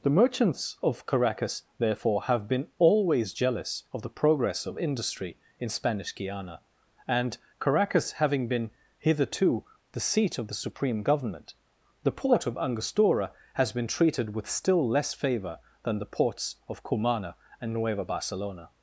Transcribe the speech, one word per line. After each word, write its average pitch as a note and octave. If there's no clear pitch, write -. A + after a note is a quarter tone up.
The C#3
merchants G3+
of C#3
Caracas, A#2
therefore, G#2+
have A2
been B2+
always E3+
jealous A#2+
of A#2
the -
progress C#3
of E3
industry B2
in A#2+
Spanish G#2+
Guiana; F#2+
and B2
Caracas E3
having C#3
been A2+
hitherto D3+
the -
seat -
of A2+
the G#2
supreme A2+
government, A#2+
the C3+
port -
of B2
Angostura C3
has C3
been A#2+
treated A#2+
with G#2+
still F3
less C3+
favour G2+
than G#2+
the G2
ports -
of -
Cumana A2
and A2+
Nueva A2
Barcelona. F#2